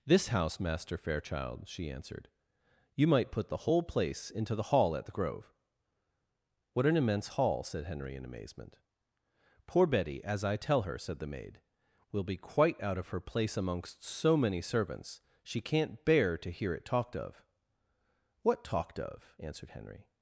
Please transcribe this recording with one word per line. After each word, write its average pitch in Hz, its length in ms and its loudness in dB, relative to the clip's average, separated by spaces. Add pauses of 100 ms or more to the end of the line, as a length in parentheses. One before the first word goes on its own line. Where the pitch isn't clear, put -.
"This 175 240 6
house, 87 300 0
Master 82 380 -2
Fairchild," 73 680 -4
she 80 240 -6
answered; - 380 -12 (680)
"you 139 100 6
might 143 260 6
put - 180 -2
the - 140 -4
whole 170 200 4
place 92 480 -2
into 110 240 -2
the 104 160 -4
hall 98 240 6
at 67 100 -6
The - 60 -12
Grove." 76 420 -4 (1200)
"What 123 140 4
an 165 100 6
immense 107 320 2
hall!" 92 340 0
said 76 220 -6
Henry 71 300 -6
in 65 100 -10
amazement. 57 540 -14 (880)
"Poor 180 180 6
Betty, 90 380 0
as 101 200 -2
I 104 140 0
tell 139 260 2
her," 82 160 -6
said 76 220 -6
the 76 60 -4
maid, 64 340 -10 (520)
"will 101 120 0
be 92 140 -4
quite - 440 2
out 98 160 -2
of 90 120 -6
her 92 100 -4
place - 380 -2
amongst 90 440 -4
so - 360 2
many 95 240 2
servants; 80 580 -4 (240)
she - 160 -4
can't 151 460 0
bear 113 320 4
to - 120 -8
hear 87 240 -2
it - 120 -8
talked 123 300 -2
of." 55 280 -8 (1000)
"What 226 220 2
talked - 360 -2
of?" - 400 -10
answered - 320 -10
Henry. 52 380 -16 (120)